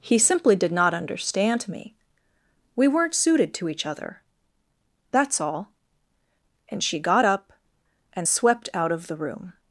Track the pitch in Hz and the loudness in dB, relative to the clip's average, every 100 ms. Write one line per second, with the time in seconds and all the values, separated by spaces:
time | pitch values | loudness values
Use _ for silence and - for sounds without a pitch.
0 | - 226 - 359 254 190 175 175 175 170 | 2 2 4 4 4 4 2 2 2 0
1 | 165 - - 190 214 233 202 165 - _ | -8 -8 -4 -2 0 -2 -6 -12 -14 _
2 | _ _ _ _ _ _ _ - 277 311 | _ _ _ _ _ _ _ 2 2 4
3 | 330 330 330 320 185 - 170 156 151 - | 0 2 2 4 2 -2 -6 -6 -8 -8
4 | - - _ _ _ _ _ _ _ _ | -10 -12 _ _ _ _ _ _ _ _
5 | _ 254 277 - 151 156 208 _ _ _ | _ 0 2 -2 -2 -6 -10 _ _ _
6 | _ _ _ _ _ _ _ 208 - 156 | _ _ _ _ _ _ _ -6 -4 -2
7 | 170 202 220 196 _ _ _ _ _ _ | 2 4 4 0 _ _ _ _ _ _
8 | _ - 170 - 233 233 - 185 165 165 | _ -6 -2 2 2 2 -4 -4 -2 -2
9 | 175 156 151 95 180 - _ | -6 -6 -6 -8 -14 -20 _